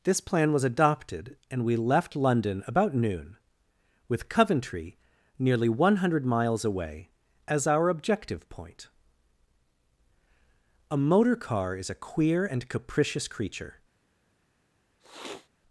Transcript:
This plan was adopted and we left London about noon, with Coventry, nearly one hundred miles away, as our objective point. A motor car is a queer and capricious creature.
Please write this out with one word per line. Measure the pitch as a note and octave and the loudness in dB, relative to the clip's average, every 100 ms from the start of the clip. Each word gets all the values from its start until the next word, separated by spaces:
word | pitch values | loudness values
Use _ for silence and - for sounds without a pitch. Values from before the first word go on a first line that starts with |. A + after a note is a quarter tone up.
This | - F#3+ | 0 -2
plan | - E3+ D3+ | 0 2 4
was | D3 | 4
adopted | C3 A#2+ D3+ D3+ - E2 A#2 - _ | 2 4 2 2 -6 -12 -12 -20 _
and | B2+ | -2
we | A#2 | 0
left | A#2 A2+ D3 - | 0 2 2 0
London | D3+ C3 A#2+ G#2 G2 | -2 2 2 0 -4
about | G#2 C3 G#3 | -2 0 0
noon, | C3+ A2+ F2+ D2+ F#2 _ _ _ _ _ _ _ | 0 -2 -4 -10 -20 _ _ _ _ _ _ _
with | A#2 - | -6 -2
Coventry, | - A3 D3+ - F2 E2 _ _ _ _ - | 2 2 2 -2 -10 -12 _ _ _ _ -2
nearly | C3 B2 A#2 | 0 2 2
one | A2+ F3+ G#3 | 4 2 4
hundred | F3+ D#3 | 2 0
miles | B2+ A#2 A#2 A2+ | 0 0 0 0
away, | A2 F#2+ D#2+ D2+ F2+ _ _ _ - | -2 -4 -6 -10 -18 _ _ _ -4
as | D3+ D3+ | -2 2
our | D3+ E3+ | 2 2
objective | E3 - G#3 - E2+ _ | 0 -2 -2 -4 -10 _
point. | - E2+ - - _ _ _ _ _ _ _ _ _ _ _ _ _ _ _ _ _ _ _ _ | -18 -18 -20 -20 _ _ _ _ _ _ _ _ _ _ _ _ _ _ _ _ _ _ _ _
A | D3 | 0
motor | C#3+ F#3+ A#3+ | 4 6 6
car | A#3+ - G#2+ F#2 | 2 -2 -2 -2
is | F#2+ F#2+ | -4 -8
a | |
queer | F#2+ - - D#3 E3+ | -10 -6 0 2 2
and | G3 B2+ - | 0 -4 -4
capricious | A#2 - - D3 D3 - | -8 -4 0 0 -2 -8
creature. | - G2+ - - - _ _ _ _ _ _ _ _ _ _ _ _ - - - - _ _ _ | -6 -6 -6 -14 -16 _ _ _ _ _ _ _ _ _ _ _ _ -20 -16 -14 -14 _ _ _